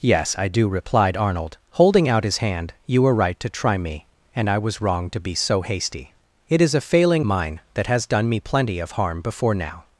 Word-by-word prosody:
"Yes, - - +3
I 95 +1 -2
do," 110 +4 +2
replied 95 0 +1
Arnold, 90 -7 -3
holding 180 -3 +6
out 110 -2 +2
his 105 -4 0
hand, 85 -7 -4
"you 130 -1 +3
were 135 -1 +5
right 90 -6 0
to - - -5
try 105 - -1
me, 80 -4 -8 0.3
and 110 -4 -1
I 100 - +2
was 105 0 -4
wrong 90 -3 -2
to - - -5
be 90 -3 -8
so 100 +2 +1
hasty. 90 0 -6 0.3
It 165 - +3
is 165 -3 +4
a 150 - +2
failing 170 +2 +3
mine 90 - -2
that - - -2
has 125 -2 0
done 105 +2 +1
me 115 -2 -1
plenty 120 -10 -1
of 85 - -8
harm 85 -5 -2
before 115 0 -1
now. 85 -2 -7
105 Hz, 220 wpm, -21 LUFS, 90-120 Hz, 0.3 s, holding